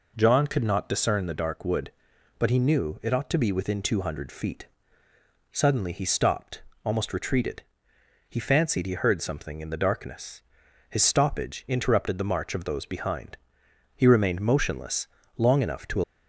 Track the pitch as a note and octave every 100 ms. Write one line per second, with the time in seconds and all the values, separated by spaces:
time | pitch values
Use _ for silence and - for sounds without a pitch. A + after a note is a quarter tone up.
0 | _ A2+ A2 C3 D3 C#3+ A2+ G2+ - G2+
1 | - G#2 F2+ D#2 D#2+ - F2+ E2 C#2+ _
2 | _ _ _ _ A2 B2+ B2+ D3+ D#2 -
3 | A2 B2+ - E3 A2+ F#2 F#2 G2+ - G#2
4 | F2+ D2+ C#2 - G2 - - _ _ _
5 | _ _ _ _ _ - C#3+ C3+ F2+ E2
6 | F2+ - G#2+ - _ - - _ G#2+ A2
7 | - F2+ - C3 - - _ _ _ _
8 | _ _ _ B2 - C#3 D#3+ - F2 F2+
9 | A#2+ F#2 - D2 - D2+ D#2 D#2+ F#2 G2+
10 | - - - - _ _ _ _ _ A2
11 | - - C#3+ - C2 - - B2+ B2+ G#2+
12 | - F#2 G2 F2 D2+ F#2 E2 C#2+ - F2+
13 | G2 D#2+ - - _ _ _ _ _ _
14 | B2+ A#2 G2 F2+ G#2 C#3+ - C2 B1+ -
15 | - _ _ - A#2 C#3+ F#2+ C2 - G2+
16 | F2 _